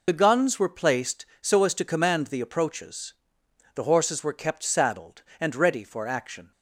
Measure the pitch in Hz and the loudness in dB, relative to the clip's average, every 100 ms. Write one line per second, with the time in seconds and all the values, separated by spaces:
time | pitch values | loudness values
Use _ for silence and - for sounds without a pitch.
0 | - 160 202 240 262 - 185 - 165 127 | -2 4 4 4 2 0 -2 0 2 2
1 | 127 - - _ - 202 196 - 175 160 | -2 -10 -14 _ 2 4 4 0 -4 0
2 | 175 170 139 131 117 165 160 - - - | 0 0 -2 -6 -4 -2 -2 -4 -14 -14
3 | - _ _ _ _ _ _ - 120 165 | -14 _ _ _ _ _ _ -8 2 2
4 | 156 151 151 - 156 - - - 131 98 | 2 -4 -6 -4 -6 -6 -2 2 2 0
5 | 82 - _ - 160 123 175 127 101 113 | -14 -20 _ -6 -6 2 2 0 -10 -8
6 | 110 127 - - 87 _ | -6 -6 -8 -18 -18 _